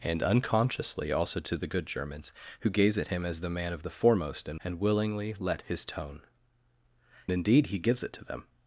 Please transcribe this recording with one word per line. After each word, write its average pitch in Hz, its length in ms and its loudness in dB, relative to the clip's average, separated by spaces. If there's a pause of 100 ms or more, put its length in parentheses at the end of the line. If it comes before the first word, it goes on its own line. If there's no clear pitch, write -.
And 82 220 0
unconsciously 110 880 2
also 85 280 0
to 85 180 -2
the 85 100 -4
good 82 200 -2
Germans, 73 460 -8 (300)
who 110 80 2
gaze 104 280 4
at 80 100 -2
him 90 180 -2
as 82 140 -2
the 87 100 -4
man 87 240 -2
of 78 80 -8
the 82 80 -8
foremost 90 580 2
and 78 160 -6
and 90 160 -4
willingly 107 580 0
let 92 260 -2
his 87 200 -4
tone." 73 380 -8 (1080)
Indeed 95 360 4
he 90 120 -4
gives 95 240 0
it - 120 -6
to - 100 -16
them! - 220 -8 (200)